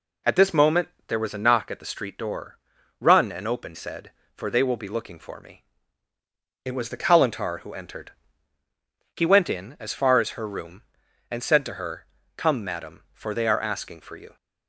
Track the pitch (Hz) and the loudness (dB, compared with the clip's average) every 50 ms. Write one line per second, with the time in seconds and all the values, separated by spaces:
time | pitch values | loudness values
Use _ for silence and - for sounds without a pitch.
0 | _ _ _ _ _ 120 113 - 190 190 - 151 147 156 160 170 175 _ _ _ | _ _ _ _ _ 0 4 4 4 4 6 4 4 4 4 0 -2 _ _ _
1 | _ - 117 110 110 104 - 104 107 120 120 113 - - - _ - - - - | _ -6 -4 -2 -2 -4 -4 2 4 4 4 4 2 -6 -12 _ -10 -12 -10 -8
2 | 107 98 95 - 113 107 101 85 - - - _ _ _ _ _ _ _ _ _ | -10 -10 -8 -6 -6 -4 -4 -6 -8 -12 -20 _ _ _ _ _ _ _ _ _
3 | 120 151 185 180 131 101 87 90 101 110 123 117 - - 82 - - 87 82 85 | 4 6 6 6 6 0 -6 -6 -4 -4 -4 -4 -6 -14 -14 -10 -10 -10 -10 -10
4 | 95 - _ _ _ _ _ - 113 104 98 120 135 127 123 107 110 95 104 113 | -12 -16 _ _ _ _ _ -8 -6 0 0 2 2 2 0 -4 -4 -6 -6 -6
5 | - - 87 82 - - 82 85 - - 92 _ _ _ _ _ _ _ _ _ | -6 -8 -16 -14 -12 -14 -14 -14 -14 -20 -20 _ _ _ _ _ _ _ _ _
6 | _ _ _ _ _ _ _ _ _ _ _ _ _ 131 123 131 117 - - - | _ _ _ _ _ _ _ _ _ _ _ _ _ -6 -4 -4 -6 -6 -6 -4
7 | - - 180 170 139 117 104 - 107 90 87 85 - 104 - 92 90 - - 82 | 2 4 6 6 6 4 2 -2 -4 -4 -4 -6 -8 -10 -10 -10 -12 -10 -12 -14
8 | 78 - _ _ _ _ _ _ _ _ _ _ _ _ _ _ _ _ _ _ | -14 -14 _ _ _ _ _ _ _ _ _ _ _ _ _ _ _ _ _ _
9 | _ _ _ - 170 160 190 202 175 - 98 90 92 110 143 _ 117 107 - - | _ _ _ -2 4 6 6 6 6 2 -4 -4 -6 -12 -12 _ -10 -10 -4 0
10 | 139 131 127 120 110 - - - 113 104 101 92 82 82 87 104 _ _ _ _ | 4 4 6 4 4 0 -4 -6 -6 -4 -4 -6 -8 -8 -14 -18 _ _ _ _
11 | _ _ _ _ _ _ - 123 - - 160 147 131 - 98 - 90 85 82 - | _ _ _ _ _ _ -6 -6 0 2 2 2 2 -2 -8 -6 -6 -8 -8 -10
12 | _ _ _ _ _ _ _ - - 165 147 120 104 95 87 85 82 78 85 - | _ _ _ _ _ _ _ 0 0 0 0 0 -2 -4 -6 -6 -8 -12 -16 -20
13 | _ _ _ _ - 107 104 117 113 113 107 - - 110 101 95 - - 87 82 | _ _ _ _ -6 -4 -2 0 2 2 2 2 2 -4 -4 -6 -6 -12 -14 -16
14 | - - 82 85 90 85 - _ _ _ _ _ _ | -14 -14 -14 -14 -14 -18 -20 _ _ _ _ _ _